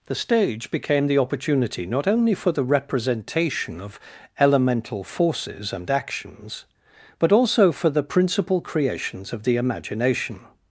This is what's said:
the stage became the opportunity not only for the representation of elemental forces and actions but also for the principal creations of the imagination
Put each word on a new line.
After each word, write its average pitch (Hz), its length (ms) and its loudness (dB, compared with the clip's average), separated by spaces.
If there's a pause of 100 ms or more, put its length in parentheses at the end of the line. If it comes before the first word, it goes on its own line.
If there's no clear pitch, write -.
the 139 80 -4
stage 170 560 0
became 143 360 0
the 143 100 2
opportunity 131 680 0
not 117 220 -2
only 226 260 2
for - 180 0
the 151 120 -2
representation 127 1160 -2
of 101 200 -12 (400)
elemental 127 640 2
forces - 680 -4
and 90 180 -8
actions - 760 -6 (540)
but 165 120 4
also 214 400 6
for 160 180 0
the 143 140 0
principal 185 580 0
creations 113 720 -4
of 110 120 -8
the 120 120 2
imagination 117 840 -2 (300)